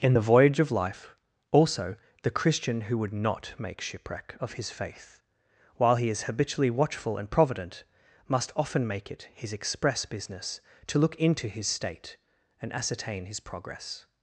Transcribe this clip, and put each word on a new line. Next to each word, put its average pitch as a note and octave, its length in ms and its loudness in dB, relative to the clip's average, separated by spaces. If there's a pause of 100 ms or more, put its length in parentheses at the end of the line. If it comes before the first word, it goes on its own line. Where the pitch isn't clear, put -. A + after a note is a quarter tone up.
In C3 140 6
the A#2 80 6
voyage C3 400 8
of D3 100 0
life F#2+ 420 -4 (380)
also A#2+ 460 4 (260)
the B2 80 0
Christian A#2+ 520 0
who A#2 140 -2
would G#2+ 140 -2
not G#2+ 480 -2
make A2+ 220 -8
shipwreck - 580 -10
of - 140 -6
his - 180 -8
faith, - 500 -12 (540)
while A#2+ 220 6
he A#2+ 120 0
is G#2+ 140 -2
habitually C3 460 0
watchful A#2 480 -2
and G#2 120 -8
provident, B2 540 0 (420)
must B2+ 300 -2
often C#3+ 320 0
make G2+ 240 -6
it - 240 -14
his G#2+ 160 -10
express - 540 -4
business - 560 -10 (260)
to - 120 0
look D#3+ 180 2
into D#3+ 320 2
his G#2 180 -6
state, - 480 -8 (460)
and A#2 100 -8
ascertain A2 540 -6
his G#2 160 -10
progress. - 640 -12 (180)